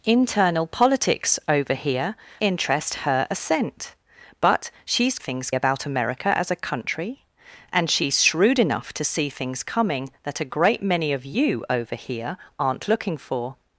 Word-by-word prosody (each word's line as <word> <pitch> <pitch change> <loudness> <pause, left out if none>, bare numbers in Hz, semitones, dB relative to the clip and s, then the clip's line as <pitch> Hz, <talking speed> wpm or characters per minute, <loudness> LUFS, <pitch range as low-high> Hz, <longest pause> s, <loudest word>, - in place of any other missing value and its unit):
"Internal 210 -8 +3
politics 250 +9 +3
over 145 -3 +2
here 135 +7 -2 0.2
interest 180 -7 +1
her 135 -2 +2
a 200 - -2
cent, 160 -3 -3 0.4
but - - +3 0.2
she's 255 +1 +2
things 130 -1 -5
about 135 +1 +1
America 130 +7 0
as 175 +1 -2
a - - +2
country, 175 - -5 0.5
and 170 -4 +2
she's 140 - +4
shrewd 210 +11 +5
enough 235 - +1
to - - -4
see 150 0 0
things 130 -2 -6
coming 145 - -1
that 145 0 -6
a 155 - -2
great 160 - +2
many 175 -6 +1
of 135 -2 -3
you 270 - 0
over 120 -3 -2
here 120 +6 -7 0.2
aren't 130 +6 -1
looking 210 -6 0
for. 125 -1 -6
155 Hz, 150 wpm, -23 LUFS, 130-200 Hz, 0.5 s, shrewd